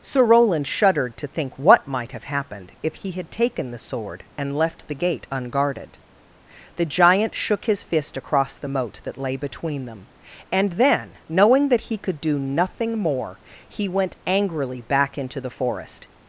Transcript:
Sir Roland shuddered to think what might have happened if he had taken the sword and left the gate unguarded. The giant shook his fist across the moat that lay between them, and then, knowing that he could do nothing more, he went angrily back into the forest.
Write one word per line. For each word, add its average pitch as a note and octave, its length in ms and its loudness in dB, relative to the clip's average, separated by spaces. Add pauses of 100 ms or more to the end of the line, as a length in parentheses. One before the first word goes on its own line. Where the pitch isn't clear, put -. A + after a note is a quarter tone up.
Sir C4 200 2
Roland A3 420 6
shuddered D3+ 520 2
to C#3+ 100 -4
think C3+ 320 -6
what E3+ 260 6
might B2 260 -6
have C3+ 120 -12
happened C#3 580 -8
if D#3+ 140 -2
he F#3+ 160 -6
had E3+ 180 -8
taken A3 400 -2
the A#2+ 80 -10
sword G#2 480 -6 (100)
and C#3 220 -4
left D#3+ 300 -2
the D3+ 80 -4
gate D#3+ 360 -2
unguarded. C3 680 -4 (760)
The F3 120 0
giant F3+ 480 4
shook - 300 -2
his G#3 180 2
fist - 340 -2
across C#3 400 0
the C#3+ 100 -8
moat C3+ 380 -4
that - 140 -8
lay C3+ 180 -4
between C#3 480 -6
them, A2+ 240 -14 (420)
and F#3+ 240 0
then, E3+ 440 2 (100)
knowing A3+ 400 4
that A#3+ 140 2
he A3 160 -6
could E3 240 -6
do D3+ 180 0
nothing F#3 580 -2
more, B2+ 440 -2 (260)
he G3+ 220 -4
went F#3+ 260 -2 (100)
angrily E3 540 -2
back C#3 380 0
into C3 240 -6
the B2 100 -6
forest. G#2+ 560 -4 (200)